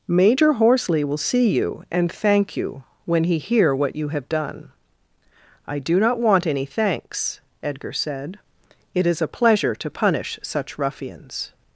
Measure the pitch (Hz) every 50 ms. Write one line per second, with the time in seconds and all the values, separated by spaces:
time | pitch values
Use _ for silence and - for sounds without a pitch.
0 | _ - 175 175 185 208 254 269 311 302 277 214 220 226 254 247 - - 165 151
1 | 147 143 143 147 - - - 247 247 220 156 123 104 87 - - - _ - 175
2 | 175 170 - - - 208 202 202 196 - - 135 104 73 57 139 - _ _ _
3 | _ - 170 165 165 175 175 160 - - 233 233 185 147 135 131 143 135 - 151
4 | 151 143 156 147 127 _ 160 156 151 135 - - - - _ _ _ _ _ _
5 | _ _ _ _ _ _ _ _ _ _ _ _ _ - 143 147 135 156 170 190
6 | 214 233 247 226 240 220 202 180 - 175 143 135 139 - - - 220 202 151 -
7 | _ _ - - - - - - _ _ _ _ - 147 139 - - - - -
8 | - 151 143 135 139 156 196 - _ _ _ _ _ _ _ _ _ _ _ 180
9 | 175 175 170 - 165 - - - 247 233 220 202 - 131 110 - - 151 _ -
10 | 220 196 156 120 90 - - - - - - 151 135 - - - 143 135 - -
11 | 139 120 90 - 139 131 - - - - _ _ _ _ _